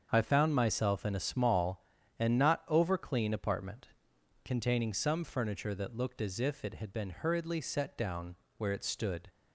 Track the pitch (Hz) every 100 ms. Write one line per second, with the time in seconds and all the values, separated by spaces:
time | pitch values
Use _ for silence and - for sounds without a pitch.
0 | _ 113 - 143 156 143 117 - 107 101
1 | 107 98 - - 123 95 87 92 _ _
2 | _ _ 117 120 143 165 - 160 170 185
3 | - 123 107 107 110 95 95 113 - _
4 | _ _ _ _ - 123 120 123 113 101
5 | 147 160 170 - 110 104 107 98 98 117
6 | 131 - 104 95 131 - - 73 107 110
7 | 98 87 165 170 165 170 - - 143 -
8 | 101 87 87 87 _ _ 107 98 - -
9 | 107 85 - _ _